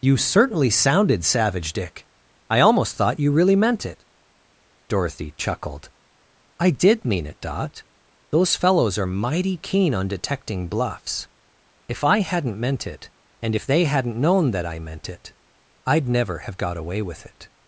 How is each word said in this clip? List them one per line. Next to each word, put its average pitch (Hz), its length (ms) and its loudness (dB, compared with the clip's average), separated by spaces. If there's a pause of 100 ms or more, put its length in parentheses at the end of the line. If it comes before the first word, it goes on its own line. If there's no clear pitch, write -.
"You 135 140 4
certainly 180 540 2
sounded 143 520 2
savage, 95 500 0
Dick. - 340 -8 (420)
I 113 100 2
almost 175 360 4
thought 107 240 0
you 143 120 2
really 180 240 4
meant 220 300 0
it!" - 180 -10 (840)
Dorothy 87 420 -2
chuckled. 76 640 -8 (680)
"I 180 120 4
did 208 340 2
mean 92 220 0
it, - 120 -14
Dot. 113 440 -8 (480)
Those 160 240 2
fellows 160 420 2
are 101 80 0
mighty 139 520 -2
keen 180 360 0
on 95 140 0
detecting 95 600 -6
bluffs. 107 580 -6 (600)
If - 160 -4
I 180 180 4
hadn't 147 380 -4
meant 127 280 -4
it, 78 240 -14 (320)
and 110 120 -2
if 107 140 -2
they 165 180 2
hadn't 123 360 0
known 165 300 4
that 90 140 -2
I 82 140 -6
meant 80 300 -10
it, - 240 -16 (520)
I'd 143 220 2
never 117 320 0
have - 180 -10
got 87 200 -4
away 87 260 -4
with 87 220 -8
it." - 240 -20 (180)